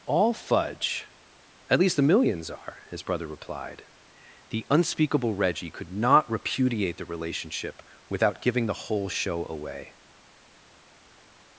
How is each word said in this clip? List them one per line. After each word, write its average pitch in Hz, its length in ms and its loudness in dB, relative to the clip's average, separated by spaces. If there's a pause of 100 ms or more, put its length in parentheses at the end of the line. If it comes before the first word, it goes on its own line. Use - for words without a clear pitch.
"All 185 280 2
fudge, - 720 -2 (600)
at 135 100 4
least 185 160 4
the 147 60 4
millions 139 480 4
are," - 400 -12
his 87 140 -10
brother 85 240 -2
replied. 71 580 -10 (640)
"The 113 200 -4
unspeakable 143 640 2
Reggie 90 360 -2
could 87 200 -12
not 123 380 4
repudiate 113 680 0
the 87 80 -8
relationship 82 760 -8 (280)
without 101 320 2
giving 120 240 2
the 101 80 0
whole 101 360 -2
show 85 380 -2
away. 73 480 -8 (1600)